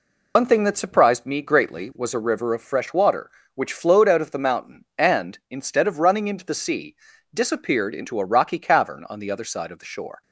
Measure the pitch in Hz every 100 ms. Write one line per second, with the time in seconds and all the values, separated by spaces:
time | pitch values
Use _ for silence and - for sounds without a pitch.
0 | _ _ _ 226 247 226 208 202 196 -
1 | 123 123 131 143 139 147 107 80 101 -
2 | 120 120 113 107 120 113 - 131 - 170
3 | 196 78 - _ _ - 131 - 165 190
4 | 208 165 160 143 135 117 - - _ -
5 | 165 135 90 - _ 131 - 139 185 151
6 | 175 208 208 196 - 156 - 120 147 _
7 | _ _ _ - 247 311 - 127 101 -
8 | 104 110 95 117 156 170 - 160 - 69
9 | - 104 101 98 113 98 85 85 - -
10 | 87 - _